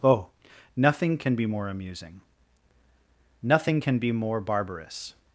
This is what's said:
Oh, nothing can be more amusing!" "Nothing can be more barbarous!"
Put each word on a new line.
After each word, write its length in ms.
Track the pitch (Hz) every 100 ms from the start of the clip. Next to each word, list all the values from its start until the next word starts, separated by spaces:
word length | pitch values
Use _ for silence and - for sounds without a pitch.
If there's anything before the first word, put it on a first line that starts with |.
Oh, 240 | 135 117 - _ - - -
nothing 420 | - 139 147 170 156
can 180 | 135
be 100 | 120
more 240 | 110 107 101
amusing!" 520 | 95 92 90 82 92 _ _ _ _ _ _ _ _ _ _ _ _
"Nothing 380 | 117 156 160 156
can 200 | 143 123
be 140 | 120
more 280 | 117 110 110
barbarous!" 760 | 98 104 95 85 78 - - - _